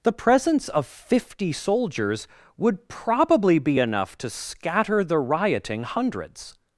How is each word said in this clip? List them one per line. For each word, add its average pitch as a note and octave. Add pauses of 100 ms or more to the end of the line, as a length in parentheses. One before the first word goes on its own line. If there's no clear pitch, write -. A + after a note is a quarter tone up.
The A#3
presence C4+
of D3
fifty -
soldiers C#3 (300)
would G3+
probably A3+
be C#3
enough A2
to A#2
scatter G3+
the E3
rioting B2+
hundreds. - (200)